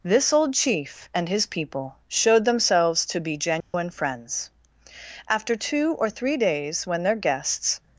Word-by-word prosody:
This 230 +11 +4
old 300 -3 +3
chief 210 - 0
and 175 -1 -2
his 205 +2 +2
people 135 -5 -7
showed 225 0 +5
themselves 180 -8 +3
to 175 - -3
be 160 -2 -5
genuine 170 +3 -3
friends. 130 -8 -5 0.8
After 220 +2 0
two 295 +8 -1
or 220 -8 -1
three 265 +7 -3
days, 150 - -1
when 175 -1 -3
their 210 +4 +2
guests 215 - 0
180 Hz, 150 wpm, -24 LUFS, 160-230 Hz, 0.8 s, showed